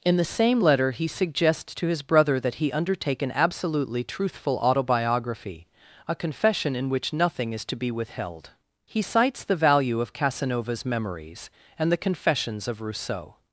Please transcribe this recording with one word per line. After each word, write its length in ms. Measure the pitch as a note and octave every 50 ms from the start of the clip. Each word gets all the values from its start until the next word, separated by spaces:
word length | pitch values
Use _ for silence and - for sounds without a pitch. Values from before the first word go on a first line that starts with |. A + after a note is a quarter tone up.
| _
In 140 | F3+ F3+
the 80 | F3 E3+
same 340 | - - - A3+ A#3 B3+
letter 360 | A#3+ F#3+ D#3+ C#3+ B2+ C3 C3
he 160 | B2 A2 E3 D#3+
suggests 640 | - - F#3+ E3+ D3 - E3+ D#3 D#3+ - - - -
to 140 | - F3+ E3
his 140 | E3+ D3
brother 360 | C#3+ - E3 D#3 D3+ D3 C3+ C3
that 160 | A#2 B2+ -
he 160 | - D#3+ C#3
undertake 500 | B2 D3+ E3+ F3+ G3 - - C#3+ C3+ -
an 120 | C#3+ B2+
absolutely 720 | - C3 D#3 F3 - - - E3+ D#3 D3 C#3 - A#2 A#2+ B2
truthful 520 | - - - G3 F#3 - - - C#3+ C3
autobiography, 1120 | - - B2+ C3 C#3 C3 B2 B2 A#2 A#2 A#2 A#2+ B2 A#2 A#2+ A2+ - - G#2 E2+ E2 E2 _ _ _ - - - - -
a 80 | - E3
confession 640 | _ - D#3+ C#3+ - - A3 G3+ - - D3 C3+
in 120 | B2 C3 C3+
which 240 | C3 C3 - -
nothing 380 | - D#3 E3+ F3 - - A#2+ A2+
is 140 | A2+ G#2+ -
to 120 | - C3+
be 140 | A#2 B2+ B2
withheld. 600 | A#2 A2+ A2+ - - - G#2 F2 E2+ D#2+ - - _ _ _ _ _ _ _
He 180 | _ - A3
cites 400 | G3+ - - A3+ A#3+ C4+ - -
the 140 | - - F3
value 420 | D#3+ D#3+ D3 C#3+ C#3+ C3+ B2 A#2 A2+
of 140 | A#2+ -
Casanova's 720 | _ - D3 C#3 - - C#3 C3 B2 A#2+ A2 A#2 A#2+ A2+ -
memories, 680 | C3 A#2+ A#2 A2 G2+ F2+ E2 D#2 D#2+ E2+ - - - _ _ _ _ _
and 140 | - D#3+ E3
the 60 | E3+
confessions 720 | E3+ - G3 F3+ - - E3+ D3 - - - G#2+ G#2 - B2
of 120 | A#2 G#2
Rousseau. 540 | A2 G#2+ G#2 - - - A2 F#2 D#2+ - - _ _ _